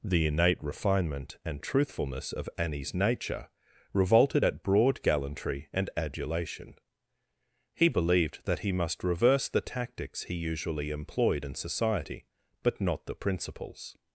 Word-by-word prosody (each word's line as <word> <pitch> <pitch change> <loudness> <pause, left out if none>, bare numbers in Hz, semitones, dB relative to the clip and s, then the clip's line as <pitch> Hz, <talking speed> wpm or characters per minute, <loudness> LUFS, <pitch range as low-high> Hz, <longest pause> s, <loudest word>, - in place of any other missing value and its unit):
The 90 -6 +2
innate 85 +4 +3
refinement 75 -3 -1
and 70 0 -6
truthfulness 70 - -1
of - - -6
Annie's 75 -5 -3
nature 100 +7 -1 0.4
revolted 115 +10 +5
at - - +1
broad 110 +7 +4
gallantry 70 0 -1
and 95 0 0
adulation. 80 +1 -4 1.0
He 170 - +6
believed 90 - +2
that - - 0
he 100 - -1
must 85 -3 -1
reverse 120 +10 +4
the - - +2
tactics 125 -1 -6
he 90 - -5
usually 80 -3 -3
employed 75 0 0
in 70 -2 -6
society, 85 - -2 0.4
but - - +1
not - - -1
the - - -6
principles. 95 -4 -5
85 Hz, 130 wpm, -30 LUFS, 75-100 Hz, 1.0 s, He